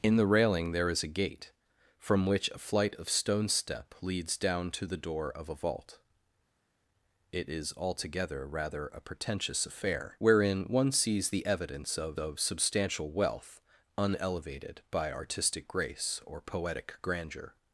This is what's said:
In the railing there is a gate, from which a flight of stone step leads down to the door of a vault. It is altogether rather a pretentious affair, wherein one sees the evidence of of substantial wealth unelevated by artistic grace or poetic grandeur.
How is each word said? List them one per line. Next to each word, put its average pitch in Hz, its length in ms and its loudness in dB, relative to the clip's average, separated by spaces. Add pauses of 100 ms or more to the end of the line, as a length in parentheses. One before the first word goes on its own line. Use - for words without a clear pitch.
In 110 120 6
the 113 100 8
railing 98 460 6
there 87 180 2
is 85 140 0
a 80 100 -6
gate, - 380 -2 (480)
from 98 260 4
which 98 240 2
a - 80 -6
flight 104 380 2
of 82 120 -10
stone 104 400 2
step - 540 -2
leads 90 340 -2
down 90 360 0
to - 160 -6
the 85 100 -4
door 78 340 -4
of 80 160 -10
a 80 80 -4
vault. - 440 -4 (1300)
It 87 200 -4
is 78 260 -6
altogether 80 720 -4
rather 76 400 -4
a - 160 -12
pretentious - 640 -4
affair, - 520 -4
wherein 101 460 6
one 131 280 2
sees 104 360 2
the 95 160 -2
evidence 82 540 -2
of 78 220 -4
of 76 220 -4
substantial 87 680 0
wealth 80 520 -2 (360)
unelevated 90 840 -2 (120)
by 78 200 0
artistic - 540 -4
grace - 600 -4
or 76 160 -12
poetic - 600 -6
grandeur. 85 540 -6 (180)